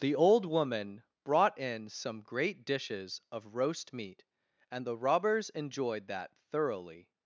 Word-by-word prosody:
The 140 +1 +2
old 195 +4 +7
woman 120 -10 -1 0.2
brought - - +5
in 115 -5 -4
some 110 +1 -7
great 120 - -2
dishes 115 -9 -3
of 110 -2 -10
roast 145 +6 -1
meat, 105 -7 -10 0.5
and 125 0 -6
the 120 -2 -4
robbers 205 - +3
enjoyed 130 -9 -4
that - - -7
thoroughly. 90 - -4
125 Hz, 140 wpm, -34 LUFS, 110-150 Hz, 0.5 s, old